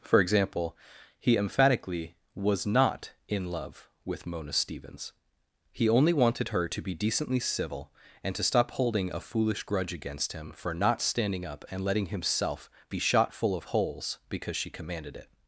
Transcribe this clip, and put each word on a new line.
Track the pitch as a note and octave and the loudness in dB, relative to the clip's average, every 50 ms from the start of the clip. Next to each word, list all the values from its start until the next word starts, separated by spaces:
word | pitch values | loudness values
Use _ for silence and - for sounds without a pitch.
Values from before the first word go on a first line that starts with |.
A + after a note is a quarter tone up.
For | - - - G#2+ | 2 6 6 6
example, | F#2 F2+ G#2 G2+ G2 - - F2+ E2+ E2 - _ - - - - - - _ _ | 6 6 4 4 2 2 0 -2 -4 -4 -6 _ -20 -20 -20 -20 -20 -20 _ _
he | - B2 A#2+ | 2 2 4
emphatically | G#2 G#2 G2 - - C3+ C#3 C3 - - - F2 E2+ E2 E2 _ _ _ _ _ | 4 2 0 4 4 6 6 4 2 0 -4 -4 -4 -4 -8 _ _ _ _ _
was | - G2 G#2 G2+ G2 - | 0 2 2 2 2 0
not | G2+ G#2 B2+ C3+ G2+ - - - - - _ _ | 2 4 4 4 4 2 -4 -12 -16 -18 _ _
in | - G#2 G2 F#2 F2+ | -4 -4 -2 -2 -2
love | F2 E2 - - D2 - - _ _ _ _ | -4 -4 -6 -8 -10 -16 -20 _ _ _ _
with | F#2 F2 E2 - | -6 -6 -4 -4
Mona | - E2+ E2 D2+ D2 D2 | -6 -6 -6 -6 -4 -2
Stevens. | - - - D#2+ C#2 C2+ - - - - - _ _ _ _ _ _ _ _ _ _ _ _ | -2 -2 -2 -6 -10 -10 -12 -12 -12 -14 -14 _ _ _ _ _ _ _ _ _ _ _ _
He | _ - A2+ | _ 0 2
only | G#2+ A2 B2 D3 E3 | 4 6 6 6 6
wanted | F3 D3+ B2 A#2 A2+ - A#2+ - | 6 6 4 4 4 0 -4 0
her | G#2+ F#2 F2 | 0 0 0
to | E2+ - - | 0 -4 -6
be | E2+ F#2+ F2+ | -4 -4 -2
decently | D#2+ G2 A2+ - - D3+ - B2+ B2+ | 0 0 0 0 0 -2 0 -2 -2
civil | - - - - F2 D#2 D2 C2+ C2+ _ _ _ - - - - - | 0 -2 -2 -4 -4 -4 -4 -8 -8 _ _ _ -20 -20 -20 -6 -6
and | F#2+ F#2 | -4 -2
to | - G2 | -2 -2
stop | - - B2 A#2+ - | 2 2 2 2 2
holding | - - B2+ A#2+ G#2 G#2 F#2 F2+ | 0 0 0 0 2 0 -2 -2
a | E2 E2+ | -4 -6
foolish | - - - A2+ A2 G#2+ G#2+ - - | -8 -4 0 0 2 2 0 -2 -4
grudge | - G2+ F#2+ F#2+ E2+ F2+ | -2 -2 -2 0 -2 -6
against | D#2+ - D2 C#2+ - - - - | -8 -6 -8 -6 -4 -6 -6 -6
him | D#2+ D#2 D#2 | -8 -10 -10
for | - - - F2 E2+ | -14 -6 -6 -4 -2
not | F2 G2 A2 A#2+ - | 2 2 2 2 2
standing | - - - - G#2+ G2+ G2 F#2 F2+ | -2 -2 0 0 0 0 -2 -2 -4
up | D#2 D2 C#2+ - - | -6 -8 -10 -10 -8
and | F#2+ F#2 F#2+ | -6 -2 0
letting | G2 G2 G#2+ G2+ | 2 2 0 0
himself | E2 G2 F#2 E2 - - - G2 D#2+ D2 - - - _ - - _ | 0 -4 -2 -2 -2 0 0 0 -2 -2 -6 -8 -20 _ -20 -10 _
be | - F#2 | -6 -2
shot | - - - A2+ A2+ - - | 0 4 4 4 4 2 0
full | - - G#2 F#2+ | -2 0 0 0
of | E2+ - | -2 -4
holes | - - A2 G2 D#2+ D2 - - - - - _ | -2 0 0 0 0 -4 -6 -8 -8 -10 -10 _
because | _ G2+ F#2 - - E2 | _ -8 -6 -4 -6 -6
she | - - F2 | -6 -6 -8
commanded | - - E2+ D#2+ F2 D#2+ D2+ D2 C#2 | -8 -10 -8 -6 -6 -6 -8 -10 -12
it. | C2+ - _ _ _ _ | -12 -14 _ _ _ _